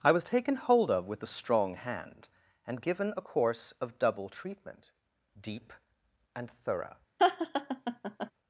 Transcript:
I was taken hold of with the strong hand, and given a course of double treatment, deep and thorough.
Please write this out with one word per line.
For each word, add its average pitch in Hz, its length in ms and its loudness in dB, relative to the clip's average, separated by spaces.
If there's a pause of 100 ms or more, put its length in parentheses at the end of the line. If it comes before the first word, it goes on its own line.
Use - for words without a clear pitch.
I 147 80 8
was 170 140 4
taken 247 320 0
hold 240 360 4
of 92 160 2
with 104 160 -6
the 113 60 -8
strong 101 460 2
hand, - 560 -10 (380)
and 127 160 -8
given 202 340 -2
a 190 60 -8
course 117 500 0 (100)
of 120 160 -6
double 98 320 0
treatment, - 640 -14 (500)
deep 107 320 -10 (640)
and 120 160 -8
thorough. - 460 -4 (1500)